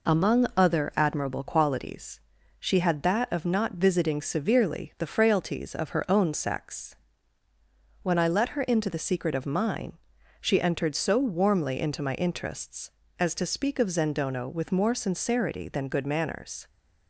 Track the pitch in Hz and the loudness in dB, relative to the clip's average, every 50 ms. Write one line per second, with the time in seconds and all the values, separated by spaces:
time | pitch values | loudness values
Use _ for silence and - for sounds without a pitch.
0 | _ 160 160 160 175 208 233 247 247 - - - 185 175 170 156 143 - - - | _ 4 4 4 4 4 4 4 2 2 4 4 4 6 4 2 0 0 0 0
1 | 151 147 - 147 143 139 135 127 139 - - 165 156 147 135 - - 50 50 - | 0 2 2 -2 -4 -2 -4 -6 -8 0 2 2 4 4 2 -2 -4 -8 -10 -12
2 | - - - _ _ _ _ _ _ _ _ _ - - - 180 170 180 156 147 | -14 -16 -18 _ _ _ _ _ _ _ _ _ -2 2 2 4 4 2 0 2
3 | - 175 196 226 - - 175 170 151 170 175 196 226 - - 175 180 196 175 175 | 0 0 2 2 0 -2 -2 -2 0 0 0 0 0 -2 -2 2 2 4 4 4
4 | 160 160 147 147 - - - 156 139 180 240 254 220 160 - - - 147 _ _ | 0 0 -2 -2 -4 -4 -6 -2 0 2 4 4 4 2 -2 -6 -8 -12 _ _
5 | 165 - - - 220 220 214 190 - - 143 - - - - - 160 - - 156 | -8 -4 2 2 4 4 4 2 0 -4 -6 -6 -6 -8 -6 -6 -6 -2 -4 -4
6 | - - 185 214 190 160 151 - - - - - _ - - - - - - _ | 0 2 4 4 4 2 0 -2 -4 -4 -4 -4 _ -12 -14 -14 -14 -16 -20 _
7 | _ _ _ _ _ _ _ _ _ _ _ _ _ _ _ _ _ _ _ _ | _ _ _ _ _ _ _ _ _ _ _ _ _ _ _ _ _ _ _ _
8 | - 180 175 175 165 165 170 196 233 - - 294 269 - 240 220 - 202 - 190 | 0 0 2 4 4 2 2 2 0 0 -2 -4 0 2 0 0 0 -2 -4 -4
9 | - - 180 170 - 165 151 135 127 143 139 175 220 220 147 - - - - - | -2 -2 -2 0 0 -2 -2 -2 -2 -2 -2 -2 -2 -2 -4 -4 -6 -10 -14 -18
10 | _ _ _ _ _ - _ _ - - 202 - - 175 170 - 170 160 143 - | _ _ _ _ _ -20 _ _ -2 2 2 2 2 2 0 0 -2 -2 -2 -2
11 | - - 196 247 285 240 170 165 190 208 208 185 151 135 131 - - 151 139 - | 0 2 2 2 2 0 0 2 2 4 4 2 0 -2 -2 -2 -2 -2 -2 -2
12 | 127 139 131 - 180 175 - - - - - - - - - - - - _ _ | -4 -4 -2 -2 -2 -2 -2 -4 -8 -8 -8 -10 -14 -14 -14 -16 -16 -16 _ _
13 | _ _ _ - 180 165 - - 180 - - - - 277 277 - 240 190 165 170 | _ _ _ -2 -2 -2 0 -2 -4 -4 -2 -2 -2 -2 2 0 0 2 2 0
14 | 156 151 143 151 139 135 135 127 123 131 - 165 160 - 185 185 202 226 247 - | 0 2 0 0 -2 -2 -2 -4 -6 -4 -4 -4 -2 0 2 2 2 2 0 0
15 | - 196 180 - - - 233 247 214 156 - - 85 - - 147 135 135 - 143 | -2 -2 -2 -2 -2 0 0 0 0 -2 -4 -6 -10 -6 -4 -4 -4 -2 -2 -2
16 | 131 139 147 160 160 143 - - - - - - - _ _ _ _ _ _ _ | 0 0 -2 0 -2 -2 -4 -10 -12 -14 -14 -16 -16 _ _ _ _ _ _ _
17 | _ | _